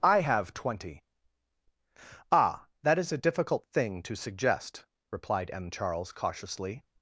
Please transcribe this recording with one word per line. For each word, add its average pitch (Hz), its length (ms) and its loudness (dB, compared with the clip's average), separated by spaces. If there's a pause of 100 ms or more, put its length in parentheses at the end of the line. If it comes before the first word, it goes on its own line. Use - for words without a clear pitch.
I 196 180 6
have 120 340 2
twenty" 95 500 -8 (1300)
"Ah! 139 360 4 (160)
that 151 140 6
is 175 140 -2
a 156 60 -2
difficult 165 580 0
thing 101 300 -2
to 117 100 -8
suggest," - 720 -2 (240)
replied 95 420 -4
M. 92 200 -8
Charles 87 400 -6
cautiously. 95 720 -8 (180)